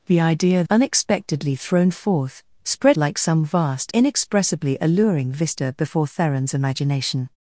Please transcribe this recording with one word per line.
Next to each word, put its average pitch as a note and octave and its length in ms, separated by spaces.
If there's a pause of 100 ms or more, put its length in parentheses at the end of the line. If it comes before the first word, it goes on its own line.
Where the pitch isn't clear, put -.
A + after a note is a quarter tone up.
The F3 140
idea F3 480
unexpectedly G3+ 840
thrown F3+ 360
forth D#3+ 520 (220)
spread - 340
like D3+ 240
some D#3+ 260
vast D3+ 480
inexpressibly F#3+ 880
alluring E3 520
vista C#3+ 440
before D#3 300
Theron's C#3 460
imagination. C3+ 760 (240)